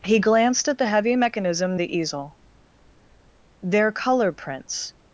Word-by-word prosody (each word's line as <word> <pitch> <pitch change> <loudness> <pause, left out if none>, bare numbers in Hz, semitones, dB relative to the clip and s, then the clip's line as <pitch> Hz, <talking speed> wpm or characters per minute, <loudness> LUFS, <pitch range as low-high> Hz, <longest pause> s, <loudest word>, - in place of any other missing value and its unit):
He 220 +3 +3
glanced 225 +5 +3
at 295 -2 0
the 260 -1 0
heavy 215 +3 +2
mechanism 185 -7 -1
the 175 0 -3
easel. 150 -4 -5 1.2
"They're 210 +4 +2
color 235 -4 0
prints." 135 -2 -8
210 Hz, 130 wpm, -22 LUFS, 175-235 Hz, 1.2 s, He